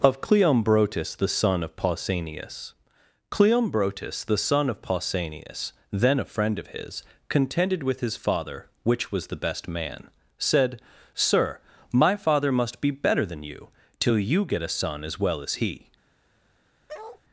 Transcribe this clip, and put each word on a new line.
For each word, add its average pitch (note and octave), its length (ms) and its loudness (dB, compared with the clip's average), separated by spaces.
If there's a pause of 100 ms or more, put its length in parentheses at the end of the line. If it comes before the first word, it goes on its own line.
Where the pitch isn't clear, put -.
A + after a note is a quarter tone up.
Of C3+ 160 4
Cleombrotus A2 960 4
the F#2+ 120 0
Son F#2 340 2
of E2 140 -6
Pausanias. E2+ 960 -4 (560)
Cleombrotus, E3+ 960 0
the G#2+ 140 0
son C#3+ 320 0
of G#2+ 100 -8
Pausanias, E2+ 960 -6 (160)
then B2 280 2
a G2 60 -2
friend G#2+ 340 -2
of - 100 -10
his - 360 -10 (240)
contended E3 560 0
with C3 160 -2
his A2+ 160 -2
father D2+ 540 -2 (160)
which A#2 260 0
was F#2+ 160 -2
the - 80 -6
best D#2+ 320 -4
man, E2 420 -6 (300)
said, B2+ 420 2 (340)
Sir, G#2 460 0 (340)
my D#3 200 4
father D3 380 0
must B2 300 0
be C#3+ 80 2
better C#3+ 340 0
than E2+ 180 -6
you, D2+ 280 -12 (280)
till A#2 200 4
you C3+ 260 2
get G2+ 180 -2
a - 60 -6
son D2+ 340 -4
as D#2 160 -6
well F2 220 0
as - 160 -6
he. - 340 -6 (1400)